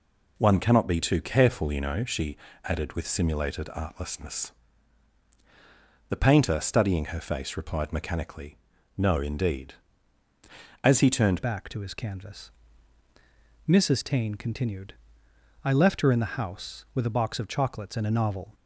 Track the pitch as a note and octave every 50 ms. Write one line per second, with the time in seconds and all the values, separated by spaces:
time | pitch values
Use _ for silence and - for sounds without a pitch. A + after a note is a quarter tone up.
0 | _ _ _ _ _ _ _ _ A2 G#2 G2 F2+ - A2 A#2+ A#2 - - F2 E2+
1 | - - G2 E2 - - - C3 C3 A#2+ - - D#2+ D2 D2 C#2+ C#2 C#2+ D2 F#2+
2 | B2+ - - - D#2+ D2+ C#2+ _ - - - _ - - E2 D#2 D#2 D2+ - E2+
3 | D#2+ - - - F2 D#2+ D#2 D2 D2 C#2+ - - D#2 - - E2 D#2+ - - -
4 | F2+ - - - C#2 - - - - - _ _ _ _ _ _ _ _ _ _
5 | _ _ _ _ _ _ _ _ _ _ _ - - - - _ _ _ _ _
6 | _ _ - - - C3 C#3+ D3+ C3 - D#2+ D#2 - - - A#2 G#2 G2 F#2 D#2+
7 | D2+ - E2 E2 - - E2 C#2 C2+ - - - - - - D#2 D2+ - - D#2
8 | - - E2+ E2 D#2 - - D2+ C#2+ D2 - _ _ _ _ _ _ _ _ -
9 | G2 G2 E2+ C#2 C#2+ D2 D2+ D2 F#2+ F2 D2 C2+ C2 - - _ _ _ _ _
10 | _ _ _ _ _ _ _ _ _ _ - - - - - _ - C3 C#3 -
11 | C#3 B2+ - - A2+ G2+ F#2 E2+ - B2 A2 - _ - - A2 G2 F#2+ - -
12 | - G#2+ G2 F#2+ G2 G2 - - - - _ _ _ _ _ - _ _ _ _
13 | _ _ _ _ _ _ _ _ _ _ _ _ _ - E3 G3 - - C3+ -
14 | - - C#3+ B2+ A2+ G#2+ G#2+ - - A#2 G#2+ - B2+ A2+ G2+ F#2+ F#2+ G2 - -
15 | - _ _ _ _ _ _ _ _ _ _ _ - C#3 C3+ C#3 E3+ G3 - -
16 | - C#3 B2 A#2 A2 - - - A2+ F2+ F#2+ - - - - - - _ _ C3+
17 | A2+ A#2 G#2+ B2 A2+ A2 - - G#2+ - - - C3+ B2+ - - G2+ - - A#2+
18 | G#2+ G#2+ A2 A#2 A2+ G#2+ G2 G2 F2+ - _ _ _